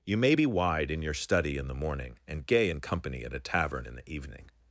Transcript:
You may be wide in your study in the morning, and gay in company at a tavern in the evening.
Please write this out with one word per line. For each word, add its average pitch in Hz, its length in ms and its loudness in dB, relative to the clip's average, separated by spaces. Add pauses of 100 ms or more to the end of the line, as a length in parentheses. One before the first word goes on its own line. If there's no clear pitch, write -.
You 101 140 0
may 131 160 6
be 156 140 4
wide 87 440 2
in 78 120 -2
your 78 120 -2
study 76 440 2
in 67 100 -6
the 64 60 -6
morning, 67 520 -6
and 76 200 -8
gay 117 240 4
in 76 140 -2
company 65 440 -4
at 62 80 -8
a 64 60 -8
tavern 65 480 -2
in 60 80 -12
the 62 120 -16
evening. - 440 -12 (200)